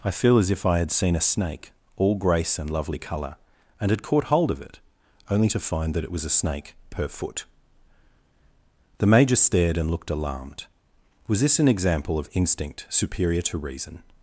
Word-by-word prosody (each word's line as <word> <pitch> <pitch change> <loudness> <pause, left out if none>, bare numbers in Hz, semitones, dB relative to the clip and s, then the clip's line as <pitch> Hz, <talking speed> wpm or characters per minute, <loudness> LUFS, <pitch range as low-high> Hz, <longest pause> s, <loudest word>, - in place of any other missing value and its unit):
I 100 - -1
feel 120 +6 +4
as 100 -3 +1
if 100 -1 -2
I 85 -2 +3
had 85 -2 -3
seen 85 0 +2
a 80 - -3
snake, 85 - -1 0.2
all 100 +2 +2
grace 85 -4 +1
and 75 - -7
lovely 75 -2 -4
colour, - - -8 0.4
and 100 - -1
had 110 - 0
caught 150 0 0
hold 155 +1 +2
of - - -4
it, - - -18 0.5
only 105 +2 +3
to 115 +2 -1
find 80 -1 -3
that 85 - -3
it - - -12
was 85 -2 -5
a 80 - +1
snake 75 -1 -1
per - - -5
foot' - - -8 1.5
The - - +1
Major 125 +4 +7
stared 85 -6 +4
and 80 -1 -2
looked 85 - -5
alarmed. 70 -2 -7 0.6
Was 105 +1 +1
this 150 +2 +4
an 145 - +5
example 85 - 0
of 75 - -8
instinct 85 -5 -2
superior 85 -1 0
to 85 0 -2
reason 70 -4 -9
85 Hz, 190 wpm, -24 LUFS, 80-105 Hz, 1.5 s, Major